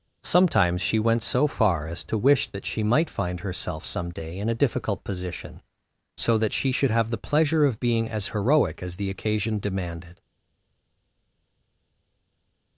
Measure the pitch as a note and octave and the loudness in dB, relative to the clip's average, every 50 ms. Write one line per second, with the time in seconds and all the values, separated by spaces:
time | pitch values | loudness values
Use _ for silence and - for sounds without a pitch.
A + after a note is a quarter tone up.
0 | _ _ _ _ - - - F3+ F#3 E3+ - A2 F2+ F2 F2 F#2 - - - A2 | _ _ _ _ -8 2 4 4 4 4 4 2 2 2 2 0 0 0 0 2
1 | G#2+ A2+ A2+ A#2 - - - B2 D3 D3 - - A2+ G2 E2+ D#2 D2+ D#2+ E2 - | 4 2 2 2 0 0 0 0 0 0 2 2 2 2 2 0 -4 -6 -6 -6
2 | - - A2+ G#2 G#2+ C3+ C#3+ - - - - G2 - - - A2+ G#2+ G#2+ A#2 C#3+ | -4 -4 -2 2 4 4 4 4 0 -6 -8 -8 -8 -4 -4 -2 0 2 2 2
3 | E3+ - - - F#2+ F2 F2+ F2 - G2 F2 - - F2+ E2 D#2 - - - G#2 | 0 -2 -2 -2 -2 -2 -2 -2 -4 -4 -4 -2 -4 -4 -4 -4 -6 -4 -4 -2
4 | F2+ F2 E2+ - D#2+ D#2+ F2 F#2+ G#2 A2+ A#2 - C#3+ A#2+ - G#2 - - G2+ - | -4 -4 -6 -6 -6 -6 -4 -2 -2 -2 2 2 0 0 0 -2 -2 -2 -2 -2
5 | _ - G2 F2 F#2 F2+ E2+ - - E2 D#2 D#2+ _ _ _ _ _ _ _ _ | _ -4 -4 -2 -2 -4 -6 -6 -10 -10 -12 -12 _ _ _ _ _ _ _ _
6 | _ _ _ - - - A#2 A2 A2 G#2 - - - C3+ B2 - C#3 A#2 A2 A#2 | _ _ _ -2 0 2 2 2 2 0 -2 0 0 0 0 2 2 2 2 2
7 | A2+ A2+ A#2+ A#2 - - - D3+ D#3+ C#3+ D#3+ D#3 D3 C#3 A2+ - B2 A#2+ A#2 A2+ | 2 0 -2 -6 -4 0 2 2 2 2 2 2 2 2 2 0 0 2 2 2
8 | A2+ A2+ A2+ A2 - - - A2 G2 A#2 D3+ D3+ A2+ E2 D#2+ - F#2 F2+ F2+ F#2 | 0 0 -2 -4 -4 -2 -2 0 2 4 4 4 4 2 -2 -6 -6 -6 -4 -4
9 | G2+ F#2+ F#2+ - - A2 G#2+ G#2+ - A2+ A2 G2+ - G#2 F#2+ G2 F2+ E2+ E2+ E2+ | -4 -4 -4 -2 -2 0 0 0 0 0 -2 0 0 0 -2 0 -2 -2 -6 -8
10 | - E2+ E2+ _ _ _ _ _ _ _ _ _ _ _ _ _ _ _ _ _ | -8 -12 -16 _ _ _ _ _ _ _ _ _ _ _ _ _ _ _ _ _
11 | _ _ _ _ _ _ _ _ _ _ _ _ _ _ _ _ _ _ _ _ | _ _ _ _ _ _ _ _ _ _ _ _ _ _ _ _ _ _ _ _
12 | _ _ _ _ _ _ _ _ _ _ _ _ _ _ _ | _ _ _ _ _ _ _ _ _ _ _ _ _ _ _